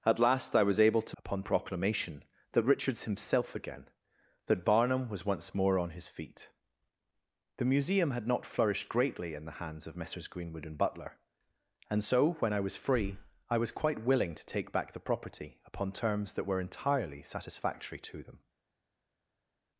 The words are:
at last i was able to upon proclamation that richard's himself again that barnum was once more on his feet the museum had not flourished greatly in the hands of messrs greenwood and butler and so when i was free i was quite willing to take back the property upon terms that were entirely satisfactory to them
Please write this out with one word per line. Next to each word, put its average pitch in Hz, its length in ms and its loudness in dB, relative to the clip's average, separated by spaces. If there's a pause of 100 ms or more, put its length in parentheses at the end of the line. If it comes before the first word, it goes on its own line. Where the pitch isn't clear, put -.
at 110 160 4
last 123 360 4
i 110 80 8
was 101 160 4
able 110 240 6
to - 140 -8
upon 98 280 -4
proclamation 90 760 -2 (300)
that 117 100 4
richard's 123 480 2
himself - 460 0
again 71 320 -10 (580)
that 92 180 2
barnum 123 440 4
was 98 180 -6
once - 260 -2
more 95 280 2
on 85 180 -4
his - 80 -4
feet - 460 -12 (1040)
the 123 80 0
museum 143 480 2
had 120 120 -4
not 123 220 0
flourished - 420 2
greatly 107 460 0
in 76 120 -8
the 78 120 -10
hands 80 300 -6
of 80 80 -10
messrs 87 320 -6
greenwood 80 360 -8
and 78 140 -8
butler - 400 -2 (720)
and 107 140 2
so 147 300 4
when 110 180 0
i 104 80 2
was 98 160 0
free 107 420 0 (320)
i 120 80 4
was 113 140 0
quite 151 320 -2
willing 110 320 2
to - 100 -10
take - 260 -4
back 87 200 0
the - 80 -10
property - 680 -6
upon 98 260 -4
terms 104 440 -2
that 95 100 -2
were 95 160 0
entirely 90 640 -2
satisfactory - 720 -6
to - 240 -10
them 76 220 -18 (1400)